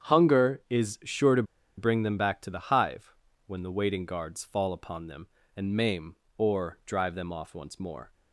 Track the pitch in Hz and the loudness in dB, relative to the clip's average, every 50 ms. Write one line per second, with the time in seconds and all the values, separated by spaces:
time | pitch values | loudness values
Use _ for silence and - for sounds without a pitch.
0 | - - 151 165 175 160 143 131 127 131 135 - _ _ 123 120 113 101 104 - | 4 6 6 6 8 8 8 6 6 4 0 -4 _ _ 0 0 0 0 -4 -12
1 | - - - - 143 139 131 123 113 - _ _ _ _ _ - 107 117 113 113 | -12 -10 -2 4 4 6 6 4 2 -2 _ _ _ _ _ -2 0 0 2 2
2 | 110 104 104 98 104 101 95 _ - 101 87 87 - - 139 131 107 76 62 - | 0 0 0 0 0 0 0 _ -8 -12 -12 -10 -2 2 2 2 2 0 -4 -12
3 | - - _ _ _ _ _ _ _ - 95 92 90 92 90 101 101 101 98 92 | -16 -20 _ _ _ _ _ _ _ -10 -8 -8 -6 -4 -2 0 0 2 0 -2
4 | 90 85 90 87 82 78 - - - _ - 101 98 95 90 85 - - 87 82 | -4 -4 -6 -6 -6 -8 -10 -14 -16 _ -2 -2 -2 -2 -4 -6 -8 -12 -10 -10
5 | 85 80 73 73 82 _ _ _ _ _ _ 101 98 98 101 107 117 113 98 85 | -10 -12 -14 -16 -18 _ _ _ _ _ _ -8 -6 -4 -2 0 0 0 -2 -4
6 | 78 80 90 _ _ _ _ - 110 107 101 95 90 82 - _ _ - 104 95 | -8 -12 -16 _ _ _ _ 0 0 0 2 0 -4 -6 -10 _ _ -4 -2 -2
7 | 92 90 85 92 87 87 85 80 76 - - 82 71 73 - - 95 90 78 62 | -2 -2 -4 -6 -8 -8 -8 -10 -10 -12 -12 -14 -14 -14 -12 -10 -10 -10 -10 -12
8 | 60 - _ _ _ _ | -16 -18 _ _ _ _